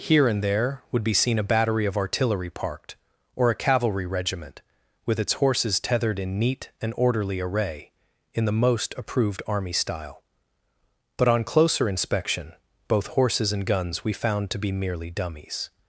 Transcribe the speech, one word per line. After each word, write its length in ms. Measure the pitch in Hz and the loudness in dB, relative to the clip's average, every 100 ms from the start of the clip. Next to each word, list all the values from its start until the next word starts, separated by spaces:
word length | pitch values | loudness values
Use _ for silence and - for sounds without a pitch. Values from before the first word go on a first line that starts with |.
Here 240 | - 156 131 | 4 4 6
and 160 | 104 | 2
there 380 | 101 101 127 139 _ | 2 0 0 -4 _
would 120 | 123 | -2
be 100 | 110 | 0
seen 240 | 104 127 113 | 0 2 0
a 60 | |
battery 420 | 101 113 113 110 | 2 2 4 2
of 100 | 104 | 0
artillery 540 | 98 98 - 123 98 90 | 0 -2 0 0 0 -4
parked, 460 | - 90 73 - - _ _ _ | -6 -6 -6 -14 -20 _ _ _
or 160 | - 120 | 0 0
a 40 | |
cavalry 520 | 110 - 131 117 98 90 | 2 2 2 2 0 -2
regiment, 560 | 92 92 87 73 - _ _ _ _ | -2 -4 -6 -10 -16 _ _ _ _
with 140 | - 110 | -2 -2
its 140 | 104 | 0
horses 460 | - 135 127 110 98 | 2 2 2 0 -2
tethered 380 | - 120 113 98 | 0 0 0 -2
in 220 | 95 95 | -2 0
neat 320 | 120 131 - _ | 0 -2 -10 _
and 100 | 113 - | -6 2
orderly 420 | 127 110 98 95 | 2 2 -2 -2
array, 520 | 90 101 95 76 - _ _ _ _ | -2 -2 -2 -6 -14 _ _ _ _
in 120 | - | -2
the 140 | 110 110 | 0 4
most 360 | 123 117 - - | 2 2 -2 -8
approved 460 | - 131 107 98 | -4 0 0 -2
army 280 | - 104 92 | -4 -4 -2
style, 500 | - - 82 73 - _ _ _ _ _ _ _ _ _ - | -4 -4 -6 -8 -14 _ _ _ _ _ _ _ _ _ 2
but 100 | 120 | 4
on 160 | 117 | 4
closer 440 | 110 156 160 - 113 | 4 4 4 4 0
inspection 680 | 92 - 101 - - 80 - _ _ _ | 0 -2 -2 -2 -6 -6 -18 _ _ _
both 200 | 107 - | 0 2
horses 440 | - 127 - 107 | 0 2 2 -2
and 140 | 101 95 | -2 0
guns 360 | 98 87 - | 0 -2 -4
we 120 | 110 | -4
found 360 | 104 113 104 101 | -2 -2 -2 -2
to 80 | 101 | -2
be 140 | 98 | -2
merely 380 | 95 95 85 85 | 0 -2 -4 -6
dummies! 600 | 85 87 78 - - - _ | -4 -4 -6 -12 -10 -10 _